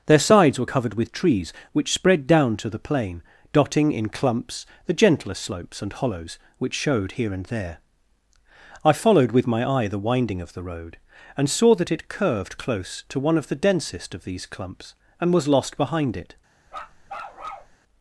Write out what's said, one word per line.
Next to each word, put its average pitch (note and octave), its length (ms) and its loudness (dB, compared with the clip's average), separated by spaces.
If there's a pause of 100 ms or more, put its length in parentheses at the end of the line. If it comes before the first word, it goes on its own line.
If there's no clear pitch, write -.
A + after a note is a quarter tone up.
Their D3+ 120 8
sides F3 400 6
were A#2+ 60 -2
covered A2+ 320 -2
with A2 160 -2
trees G#2+ 420 0 (200)
which D3+ 200 -2
spread F3 340 2
down C3+ 300 4
to A2 120 -6
the G2+ 100 -8
plain, G2 420 -4 (300)
dotting, D3+ 400 2
in A2 180 -2
clumps, - 560 -4 (200)
the F3+ 80 -4
gentler D3 420 2
slopes - 480 -10
and G#2 80 -6
hollows F2+ 480 -8 (180)
which B2+ 180 -6
showed A2 380 -2
here A2 220 -4
and F#2 140 -8
there. F#2 320 -8 (1040)
I D#3 80 8
followed D3 400 4
with A#2+ 140 4
my A#2+ 380 0
eye G2+ 40 -4
the G2+ 100 -4
winding G#2+ 420 -2
of E2+ 120 -12
the F#2 100 -12
road, E2+ 360 -12 (380)
and C#3 140 0
saw A3+ 260 4
that E3+ 160 -4
it - 160 -8
curved A#2+ 500 -4
close - 500 -6
to C#3 120 -6
one D#3+ 180 2
of - 100 -4
the E3 80 -4
densest D#3 580 -2
of F#2 100 -14
these F2+ 220 -10
clumps - 480 -14 (260)
and E3+ 120 2
was D#3+ 160 2
lost C#3 280 2
behind C#3+ 400 -2
it. E2+ 200 -14 (1600)